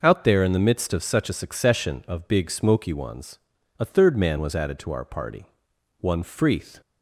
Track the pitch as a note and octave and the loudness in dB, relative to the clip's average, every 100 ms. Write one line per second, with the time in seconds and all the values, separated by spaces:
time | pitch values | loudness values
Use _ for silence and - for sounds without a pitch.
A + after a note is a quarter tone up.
0 | D#3+ F3 A#2+ G2 F#2 F#2 G#2+ A#2+ - F2 | 4 4 4 4 4 4 2 0 -2 -6
1 | - A2+ - F#2 - - B2 A2+ - C2 | -2 -2 -2 -10 -10 0 0 2 -4 -8
2 | - F2 - G2+ E2+ - G#2+ A2 - D2 | -8 -10 -2 -2 -2 -2 2 2 0 -8
3 | B1 A#1+ - - _ _ _ _ A#2 - | -8 -12 -18 -20 _ _ _ _ -2 4
4 | F#3+ B2 F2 D2+ D2+ E2 D2 C#2 E2+ C2 | 4 4 0 0 -4 -4 -4 -6 -8 -10
5 | B1+ - A#1 G1+ - _ _ _ _ _ | -8 -10 -10 -12 -20 _ _ _ _ _
6 | F#2 E2+ E2+ - D#3 F2 - - _ _ | -4 -2 -6 -2 0 0 -6 -20 _ _